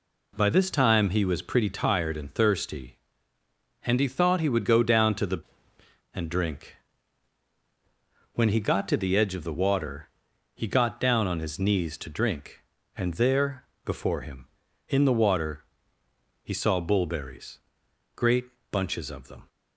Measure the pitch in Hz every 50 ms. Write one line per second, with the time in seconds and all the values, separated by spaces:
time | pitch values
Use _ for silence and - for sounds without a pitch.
0 | _ _ _ _ _ _ - 101 104 101 110 180 185 - - 143 131 117 113 107
1 | 104 92 90 110 101 90 90 82 - - - 127 110 98 - - - 113 104 90
2 | 82 78 78 76 73 71 - - 113 107 101 - - - 78 71 64 64 - _
3 | _ _ _ _ _ _ _ _ _ _ _ _ _ _ _ _ - 123 120 123
4 | 139 131 - - 180 180 185 175 160 147 117 113 104 110 113 117 113 - 117 113
5 | 110 110 104 - 104 87 92 85 - _ _ _ _ _ _ _ _ _ _ _
6 | _ _ _ 92 85 80 82 90 87 82 76 73 - - - _ _ _ _ _
7 | _ _ _ _ _ _ _ _ _ _ _ _ _ _ _ _ _ _ _ _
8 | _ _ _ _ _ _ _ - 117 110 104 113 104 - 165 196 190 - 156 110
9 | 98 92 92 101 110 95 92 90 78 85 78 80 92 98 101 92 80 71 69 73
10 | - _ _ _ _ _ _ _ _ _ _ - 117 101 - 131 120 113 101 -
11 | 127 127 120 113 104 92 87 82 80 78 76 - 98 104 104 95 87 80 76 -
12 | - 82 76 - 117 113 104 110 - - - _ _ _ _ _ _ _ _ -
13 | 95 90 82 87 120 131 135 139 143 139 135 131 _ _ _ _ _ - 98 -
14 | - 98 85 76 67 71 69 64 - _ _ _ _ _ _ _ _ _ 139 135
15 | 143 135 123 113 110 104 92 87 80 78 76 - _ _ _ _ _ _ _ _
16 | _ _ _ _ _ _ _ _ _ - 98 - - 110 95 90 85 87 104 98
17 | 90 80 82 76 69 65 53 - - - - _ _ _ _ _ _ _ _ _
18 | _ _ _ - 120 117 120 127 127 - _ _ _ _ - 98 95 90 - -
19 | 76 76 73 71 69 - - - - _ _ _ _ _ _